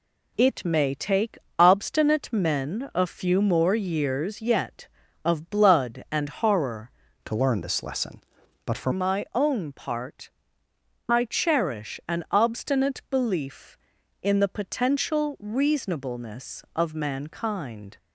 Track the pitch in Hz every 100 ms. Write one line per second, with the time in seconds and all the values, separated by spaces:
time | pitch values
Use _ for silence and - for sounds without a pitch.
0 | _ _ _ - 254 - 175 160 139 139
1 | - 196 226 - _ - 175 202 - -
2 | 294 302 - 214 170 143 139 208 277 -
3 | 180 - 180 185 208 170 170 220 190 160
4 | 143 131 175 208 226 214 127 - - _
5 | _ _ 165 165 165 208 202 165 123 127
6 | - 151 147 - 220 196 135 110 113 _
7 | _ _ - 110 131 110 85 - - -
8 | - - _ _ _ _ - 113 - 185
9 | 185 196 - 247 302 247 151 - - 120
10 | 127 _ - _ _ _ _ _ _ _
11 | - 240 240 - - 294 170 110 107 -
12 | - 170 - 202 226 233 - 269 269 -
13 | _ 262 240 180 135 - - _ _ _
14 | _ _ 202 202 196 - 196 - 254 285
15 | - 302 302 277 208 233 285 302 - 160
16 | 131 123 117 107 - - - - 165 156
17 | 147 135 147 - 220 202 135 110 101 -
18 | _